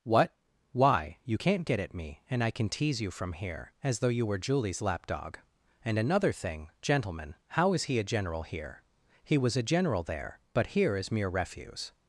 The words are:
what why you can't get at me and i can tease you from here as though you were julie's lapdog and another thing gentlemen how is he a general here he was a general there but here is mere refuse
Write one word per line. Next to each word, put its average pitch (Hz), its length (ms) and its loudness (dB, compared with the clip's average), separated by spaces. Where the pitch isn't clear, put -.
what 113 300 4
why 120 540 4
you 110 120 0
can't 170 300 0
get 117 140 0
at 90 140 -6
me 78 360 -10
and 123 120 0
i 113 80 2
can 107 200 0
tease 147 320 -2
you 101 80 -2
from 90 240 -6
here 80 400 -10
as 131 160 -2
though 131 80 2
you 120 180 2
were 101 120 0
julie's 107 420 0
lapdog 85 580 -4
and 110 140 2
another 156 340 2
thing 80 380 -8
gentlemen 87 540 -2
how 180 260 2
is 156 100 0
he 127 140 0
a 107 60 2
general 92 400 -2
here 73 400 -10
he 156 120 2
was 127 200 2
a 127 60 2
general 139 400 2
there 76 380 -8
but 113 140 4
here 170 280 2
is 95 160 -2
mere 107 160 0
refuse - 640 -6